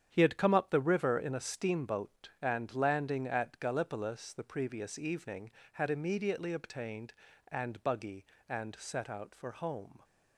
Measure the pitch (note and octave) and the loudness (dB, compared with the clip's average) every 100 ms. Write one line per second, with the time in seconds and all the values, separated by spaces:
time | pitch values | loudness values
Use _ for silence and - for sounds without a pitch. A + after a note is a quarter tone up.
0 | _ - D#3+ - G3 G3 - D3+ C#3 F3+ | _ 6 6 8 6 6 6 2 4 4
1 | C#3 A#2+ D3 B2+ - - F#3 F3 A#2 G#2 | 4 2 0 -4 -6 -2 0 0 0 -2
2 | G#2 _ - _ C3 A#2 A2+ B2+ C#3 D3 | -2 _ -20 _ -2 0 -2 2 4 4
3 | C#3+ C#3 C3 B2 A#2 - B2 C3 E3+ A2+ | 0 -2 0 0 -2 -2 -2 0 -2 -2
4 | G#2 A#2 - - A#2+ D3 B2+ A#2 G#2 - | -4 -6 -10 -12 -8 -4 -4 -4 -8 -6
5 | D3+ E3+ - F#2+ G#2+ - - - D3 D3 | -4 -4 -6 -10 -10 -18 -18 -4 0 0
6 | E3 G3+ G3+ E3+ F3 E3 - C3+ A2+ A2 | 0 0 0 -2 -4 -6 -6 -8 -8 -8
7 | A#2 - - - - C3 B2 G#2+ C3+ A#2 | -12 -16 -20 -20 -8 -6 -4 -2 0 0
8 | A2 G2 _ - - A#2+ A2 - - C3+ | -4 -10 _ -20 -6 -4 -4 -8 -6 -6
9 | A#2 G#2 G#2 - B2+ - E3 B2+ G2+ - | -4 -8 -10 -10 -10 -6 -6 -6 -10 -18
10 | _ _ _ | _ _ _